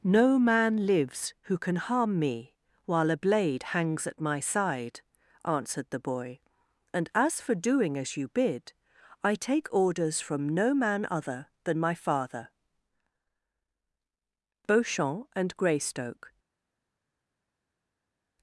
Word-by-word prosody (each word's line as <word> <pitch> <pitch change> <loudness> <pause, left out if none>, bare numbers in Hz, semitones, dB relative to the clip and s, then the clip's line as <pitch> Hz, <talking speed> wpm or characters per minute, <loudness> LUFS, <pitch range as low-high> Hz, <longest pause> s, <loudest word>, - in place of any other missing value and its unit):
"No 235 +7 +6
man 225 -3 +4
lives 155 -10 +1
who 190 -3 -2
can 180 0 -1
harm 230 +2 +1
me 135 -4 -3 0.3
while 165 -3 +2
a 160 - +1
blade 180 -4 +1
hangs 160 -2 -1
at - - -8
my 150 -2 -1
side," 140 -8 -1 0.4
answered - - -3
the - - -4
boy, 125 0 -6 0.5
"and 175 -2 -1
as 265 +10 +3
for 240 - -1
doing 215 - +1
as 135 - -5
you 140 -2 -3
bid, 250 - -1 0.5
I 205 +1 +3
take 275 +8 -1
orders 175 -4 +2
from 145 -2 -3
no 200 - +2
man 215 -6 +1
other 140 -5 -5
than 165 -3 0
my 165 +1 +1
father." 135 -8 -3 2.2
Beauchamp 210 - +1
and 185 -1 -2
Greystoke 145 -8 -2
175 Hz, 120 wpm, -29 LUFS, 145-210 Hz, 2.2 s, No